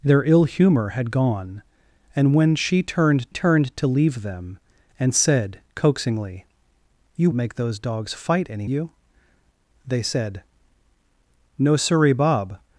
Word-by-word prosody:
Their 140 -1 +4
ill 165 +3 +5
humor 150 - +2
had 115 +2 -5
gone, 105 -7 -2 0.5
and 140 0 +3
when 155 +1 +4
she 185 +5 +1
turned 150 -9 0
turned 160 -7 +1
to 145 - -1
leave 135 -1 +1
them, 95 -2 -11 0.4
and 130 -1 0
said, 105 - +2
coaxingly, 110 - -2 0.7
"You 175 +1 +2
make 120 -2 -4
those 115 -4 -5
dogs 110 -2 -6
fight 175 +2 -2
any 105 -1 -9
you?" 145 +8 -5 0.9
they 125 -3 -3
said, 105 -5 -4 1.1
"No, 145 +3 +3
sirree, 155 -1 +3
Bob." 130 -9 0
130 Hz, 130 wpm, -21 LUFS, 110-155 Hz, 1.1 s, ill